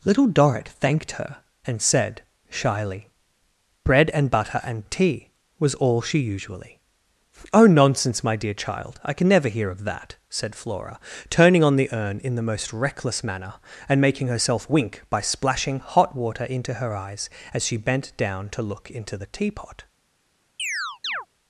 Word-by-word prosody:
Little 210 +8 +5
Dorrit 145 - +4
thanked 145 -1 -1
her, - - -10 0.3
and 120 -4 -5
said, - - +2 0.3
shyly, 100 -1 -4 0.7
bread 150 +4 +6
and 145 -4 0
butter 105 - 0
and 110 -4 -9
tea 185 -3 0 0.3
was 145 -3 +1
all 120 -3 +2
she 140 +8 -1
usually 105 -9 -6 0.7
'Oh 220 +3 +11
nonsense 140 - +5
my 110 -1 +1
dear 105 -1 -4
child - - -8
I 145 - -3
can 180 +6 +1
never 185 -9 +6
hear 110 -3 -3
of 95 +3 -11
that,' 105 - -8
said - - -5
Flora, - - -9 0.3
turning 175 0 +7
on 145 -2 +5
the 135 -2 +1
urn 105 -2 -4
in 130 -2 -4
the 120 - -3
most 110 0 -4
reckless 130 -1 -3
manner, 95 +1 -7 0.3
and 140 0 +4
making 135 0 +2
herself 120 -2 0
wink - - 0
by - - 0
splashing 135 -1 -1
hot 175 +4 +2
water 120 0 -5
into 130 0 -6
her 120 -4 -5
eyes 100 +1 -8 0.2
as - - -2
she 120 - -1
bent 130 +4 -2
down 100 -4 -4
to 120 - -6
look 105 -1 -10
into 105 -4 -10
the 100 -1 -12
teapot. 205 - -8
125 Hz, 160 wpm, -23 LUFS, 105-140 Hz, 0.7 s, Oh